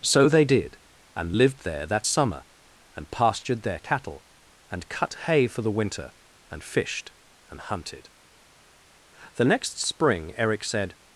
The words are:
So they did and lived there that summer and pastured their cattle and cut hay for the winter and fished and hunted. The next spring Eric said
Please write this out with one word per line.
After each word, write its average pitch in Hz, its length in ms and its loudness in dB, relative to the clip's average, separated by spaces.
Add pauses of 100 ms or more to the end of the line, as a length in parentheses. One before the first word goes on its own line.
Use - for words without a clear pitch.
So 139 260 6
they 151 180 6
did 117 320 2 (380)
and 85 220 -2
lived 135 280 4
there 78 220 -6
that 104 220 -2
summer 107 380 0 (520)
and 80 160 -12
pastured 113 520 0
their 92 160 -4
cattle 80 440 -6 (480)
and 90 180 -8
cut - 360 -6
hay 147 220 4
for 113 160 -6
the 110 80 0
winter 101 420 -4 (380)
and 76 120 -12
fished - 480 -6 (400)
and - 80 -16
hunted. - 500 -10 (1300)
The 120 80 4
next - 380 0
spring 90 540 0
Eric 110 260 -2
said 98 340 -4 (180)